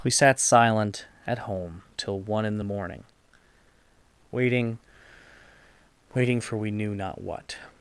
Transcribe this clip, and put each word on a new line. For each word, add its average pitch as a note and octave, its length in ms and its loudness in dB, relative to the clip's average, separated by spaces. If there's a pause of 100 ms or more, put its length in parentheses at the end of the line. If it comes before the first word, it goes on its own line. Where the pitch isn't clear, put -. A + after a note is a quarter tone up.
We C3 60 0
sat C3 300 6
silent A2 640 4 (220)
at B2 120 -2
home F2+ 420 -8 (160)
till G2 240 -4
one G#2+ 240 -2
in G#2 120 -2
the G#2 60 -4
morning G2+ 420 -6 (1300)
waiting B2 460 0 (1400)
waiting B2 260 2
for - 160 -6
we G#2+ 140 -4
knew G#2 220 -4
not G2 280 -8
what. - 340 -10 (260)